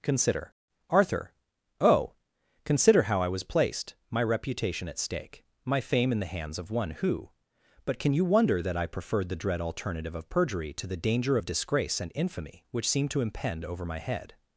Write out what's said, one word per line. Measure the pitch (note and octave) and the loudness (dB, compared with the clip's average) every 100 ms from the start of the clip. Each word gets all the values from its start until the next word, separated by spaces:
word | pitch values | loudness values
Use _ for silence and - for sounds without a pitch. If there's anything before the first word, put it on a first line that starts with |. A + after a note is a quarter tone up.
Consider, | - C3+ - E2+ - _ _ _ _ | 0 2 2 0 -6 _ _ _ _
Arthur, | F3+ G3+ E2+ - _ _ _ _ _ | 4 4 0 -6 _ _ _ _ _
oh! | G3+ A2 - _ _ _ _ _ | 6 6 2 _ _ _ _ _
consider | - D3 - G#3 | 0 4 6 6
how | A2 G2 | 4 0
I | F2+ | 0
was | F#2 | -2
placed, | - E3+ C3+ - - - _ | -2 0 0 -2 -12 -16 _
my | A2+ | -2
reputation | A#2 A2 C3+ A#2+ G#2 E2+ F2 | 0 0 -2 -2 -2 -4 -6
at | - | -6
stake, | - F2 - - _ _ | -6 -6 -8 -20 _ _
my | B2+ C3+ | -2 -2
fame | - B2+ B2+ | 0 2 2
in | A2 | 2
the | F2 | -2
hands | F2 D#2 E2 | -6 -6 -8
of | F2 | -4
one | A#2 F#2 | -4 -4
who, | D2+ F#3+ F2+ - _ _ _ _ - | -2 -2 -2 -6 _ _ _ _ -10
But | - B2+ | -6 0
can | D3 | 0
you | C#3 | 2
wonder | F3+ G#3 G#3+ F#2 | 4 4 4 2
that | F2 E2+ | 0 -2
I | E2+ | -2
preferred | - - G#2+ F#2 | -4 -2 -2 0
the | |
dread | F2 G2 E2+ | -2 -2 -2
alternative | E2+ - G#2 E2 D#2+ | -2 -4 -4 -4 -4
of | D#2+ - | -8 -2
perjury | F3+ E3 F#2 D#2 | 0 0 -2 -6
to | - F2 | -8 -8
the | F2+ | -2
danger | A2 A#2+ B2 | 0 0 2
of | B2+ | 0
disgrace | F2 F2 - C#3 F2+ - | 0 -4 0 -2 0 -4
and | E2+ | -6
infamy | C3+ F3+ - D2+ - _ | -2 -4 -4 -10 -12 _
which | A#2+ - | -4 0
seemed | C#3 C#3+ | 0 0
to | D3 | 0
impend | A2+ - B2 E2 | -2 -2 -4 -4
over | D#2+ F2 | -6 -6
my | F2 D#2+ | -4 -6
head?" | - G#2+ - - _ | -4 -6 -8 -20 _